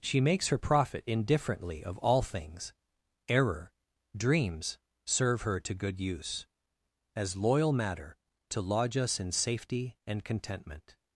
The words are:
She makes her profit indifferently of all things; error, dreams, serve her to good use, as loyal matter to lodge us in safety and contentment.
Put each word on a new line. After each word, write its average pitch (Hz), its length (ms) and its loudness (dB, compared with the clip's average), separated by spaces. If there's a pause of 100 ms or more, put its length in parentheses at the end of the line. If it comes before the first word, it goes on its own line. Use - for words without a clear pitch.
She - 180 0
makes 156 280 2
her 139 100 2
profit - 480 2
indifferently 110 760 0
of 95 160 -6
all 123 240 4
things; 82 500 -8 (560)
error, 107 420 2 (460)
dreams, 104 640 0 (260)
serve 123 380 2
her 98 160 0
to - 160 -6
good 95 240 -4
use, 92 480 -6 (680)
as 95 220 -4
loyal 135 340 4
matter 101 460 -2 (320)
to 113 120 -2
lodge 113 360 0
us 127 220 0
in 92 120 -4
safety - 680 -2 (100)
and 104 180 -4
contentment. 92 720 -6 (180)